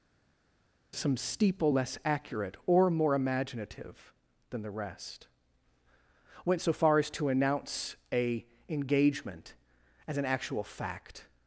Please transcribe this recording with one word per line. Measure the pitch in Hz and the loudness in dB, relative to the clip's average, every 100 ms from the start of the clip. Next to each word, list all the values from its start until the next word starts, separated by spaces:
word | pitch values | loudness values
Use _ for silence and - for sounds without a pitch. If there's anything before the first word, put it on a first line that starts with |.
| _ _ _ _ _ _ _ _ _ | _ _ _ _ _ _ _ _ _
Some | - 151 127 | -4 0 0
steeple, | - - 208 185 156 | -4 2 2 4 2
less | 131 127 - | 2 0 -6
accurate | 151 147 - 113 98 - - | -4 -4 -4 -6 -6 -6 2
or | 175 185 | 6 6
more | 160 156 | 4 2
imaginative | 139 131 131 131 120 104 - - - - _ _ _ _ | 2 2 0 -2 -6 -8 -10 -14 -16 -20 _ _ _ _
than | 117 | -8
the | 104 | -6
rest, | 101 101 90 - - - _ _ _ _ _ _ _ _ _ _ - | -6 -8 -8 -16 -16 -20 _ _ _ _ _ _ _ _ _ _ -8
went | - 175 | -2 0
so | - | 0
far | 156 160 151 | 4 4 4
as | 147 | 2
to | - 147 | -2 0
announce | 131 135 143 - - - - _ | 2 2 0 -4 -10 -10 -14 _
a | 123 120 117 - _ - | 0 0 -2 -6 _ -6
engagement | 151 135 143 143 139 104 87 - - _ _ _ _ - | -4 2 4 4 2 -10 -12 -18 -20 _ _ _ _ -6
as | 143 | -4
an | |
actual | 135 131 - 123 | -2 -2 -2 -6
fact. | - - 104 90 - - - _ | -6 -8 -8 -8 -14 -20 -20 _